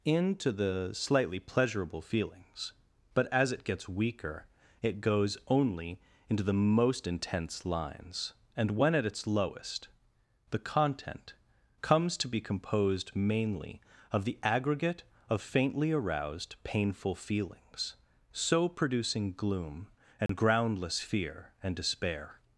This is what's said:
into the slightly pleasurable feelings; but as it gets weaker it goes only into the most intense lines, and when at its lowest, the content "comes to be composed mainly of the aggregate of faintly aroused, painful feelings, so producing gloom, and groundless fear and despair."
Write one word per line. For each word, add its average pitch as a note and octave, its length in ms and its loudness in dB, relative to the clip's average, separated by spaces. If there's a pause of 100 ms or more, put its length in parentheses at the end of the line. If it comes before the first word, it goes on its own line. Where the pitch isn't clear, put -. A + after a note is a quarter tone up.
into F3 480 2
the F#2+ 420 0
slightly G#2 460 0
pleasurable F#2+ 600 0
feelings; - 720 -4 (400)
but B2+ 180 2
as B2+ 200 4
it - 120 -6
gets F#2+ 240 -4
weaker F#2+ 600 -4 (340)
it G#2 180 0
goes G#2 380 2 (100)
only F#2+ 540 0 (260)
into G#2 140 0
the G2+ 140 2
most A2 500 4
intense F2 640 -4
lines, E2+ 680 -6 (240)
and A2 140 2
when C3+ 240 2
at C3+ 100 2
its - 220 -4
lowest, - 640 -2 (600)
the - 80 -2
content - 760 -2 (460)
"comes E3+ 360 4
to - 100 -4
be A#2 140 -2
composed G2 760 0
mainly G2+ 640 0 (320)
of G2 140 0
the A#2 160 -4
aggregate C#3+ 600 0 (260)
of G#2+ 100 2
faintly C#3 540 2
aroused, E2+ 720 -2
painful G2+ 500 0
feelings, - 840 -6 (340)
so E3+ 380 0
producing A#2+ 640 -2
gloom, F2+ 580 -4 (300)
and G2 160 0
groundless A2 640 2
fear E2+ 600 -6
and F#2 140 -2
despair." D#2 640 -6 (180)